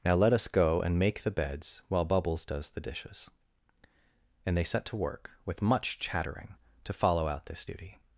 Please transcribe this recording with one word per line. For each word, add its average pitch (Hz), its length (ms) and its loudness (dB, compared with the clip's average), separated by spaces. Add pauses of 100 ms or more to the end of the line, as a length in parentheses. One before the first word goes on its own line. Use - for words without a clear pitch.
"Now 90 120 4
let 104 180 6
us 113 140 2
go 85 340 4
and 85 160 2
make 98 260 2
the - 80 0
beds, 76 560 -4
while 90 180 2
Bubbles 85 400 0
does 73 260 -6
the - 100 -10
dishes." - 480 -8 (1160)
And 90 120 2
they 85 60 2
set - 220 0
to - 100 -8
work, - 360 -6 (140)
with - 160 -4
much 110 380 0
chattering, - 560 -6 (280)
to - 100 -6
follow 85 340 2
out 73 180 -4
this - 200 -10
duty. - 360 -14 (180)